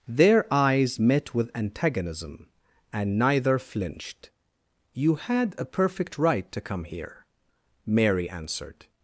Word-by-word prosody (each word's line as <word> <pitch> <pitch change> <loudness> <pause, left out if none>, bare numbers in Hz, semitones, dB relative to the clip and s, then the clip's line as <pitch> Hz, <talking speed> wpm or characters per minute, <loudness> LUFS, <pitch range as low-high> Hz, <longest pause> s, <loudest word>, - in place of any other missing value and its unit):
Their 180 - +5
eyes 135 -3 +3
met 130 +4 +2
with 115 0 -2
antagonism, 105 - -4 0.4
and 100 -1 -2
neither 130 +1 +3
flinched. 110 -8 -9 0.6
"You 155 +5 +2
had 245 +5 -1
a - - -4
perfect 190 -1 -2
right 145 - +1
to - - -6
come 95 -8 -7
here," 85 - -13 0.6
Mary 105 -5 +2
answered. 80 -3 -9
125 Hz, 120 wpm, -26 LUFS, 100-150 Hz, 0.6 s, Their